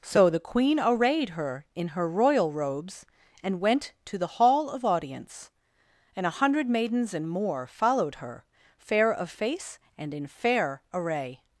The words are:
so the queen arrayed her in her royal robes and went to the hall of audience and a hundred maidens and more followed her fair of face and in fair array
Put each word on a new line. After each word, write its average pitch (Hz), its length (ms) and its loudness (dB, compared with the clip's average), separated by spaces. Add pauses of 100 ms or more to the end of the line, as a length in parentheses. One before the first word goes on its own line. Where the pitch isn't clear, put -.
so 190 280 6
the 165 100 0
queen 277 400 2
arrayed 240 500 2
her 147 360 -6 (100)
in 170 140 -4
her 170 200 -2
royal 208 420 2
robes 147 540 -6 (380)
and 185 180 -4
went 226 320 0 (120)
to - 120 -10
the 175 240 -2
hall 269 280 6
of 254 140 -8
audience 160 680 -4 (640)
and 185 100 -4
a 165 120 -2
hundred 277 300 2
maidens 233 460 0
and 160 160 -4
more 170 380 -2
followed 220 480 0
her 120 280 -12 (340)
fair 220 340 2
of 175 180 -4
face - 480 -6 (200)
and 147 160 -8
in 147 140 -8
fair 190 540 -2 (120)
array 151 480 -4 (180)